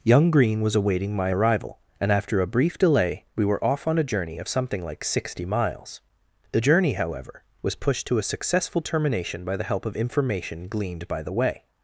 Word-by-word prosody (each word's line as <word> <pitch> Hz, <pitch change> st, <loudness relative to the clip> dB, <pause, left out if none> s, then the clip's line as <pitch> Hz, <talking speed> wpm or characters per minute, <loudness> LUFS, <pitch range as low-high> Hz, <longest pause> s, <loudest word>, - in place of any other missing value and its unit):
Young 140 Hz, +9 st, +7 dB
Green 115 Hz, -8 st, +5 dB
was 110 Hz, 0 st, +1 dB
awaiting 100 Hz, -1 st, +1 dB
my 95 Hz, -1 st, 0 dB
arrival, 105 Hz, +3 st, +1 dB, 0.2 s
and 100 Hz, +1 st, +2 dB
after 100 Hz, 0 st, +2 dB
a 90 Hz, -, +1 dB
brief 130 Hz, -, +1 dB
delay 145 Hz, -, +3 dB
we 105 Hz, -, +1 dB
were 100 Hz, 0 st, 0 dB
off 140 Hz, +3 st, 0 dB
on 160 Hz, 0 st, +2 dB
a 160 Hz, -, +4 dB
journey 95 Hz, -, -3 dB
of 90 Hz, -, -8 dB
something 125 Hz, -8 st, -2 dB
like 75 Hz, -3 st, -8 dB
sixty 85 Hz, -, -2 dB
miles; 105 Hz, +4 st, -3 dB, 0.5 s
the 115 Hz, -, +3 dB
journey, 150 Hz, +3 st, +5 dB
however, 90 Hz, -4 st, -6 dB, 0.2 s
was -, -, -1 dB
pushed -, -, -2 dB
to -, -, +1 dB
a -, -, 0 dB
successful 180 Hz, -1 st, 0 dB
termination 130 Hz, -, -2 dB
by 95 Hz, +2 st, -2 dB
the -, -, -4 dB
help 95 Hz, -, -3 dB
of 110 Hz, -, -5 dB
information 105 Hz, -, -2 dB
gleaned 90 Hz, -6 st, -5 dB
by -, -, -4 dB
the -, -, -7 dB
way. -, -, -1 dB
105 Hz, 205 wpm, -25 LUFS, 95-135 Hz, 0.5 s, Young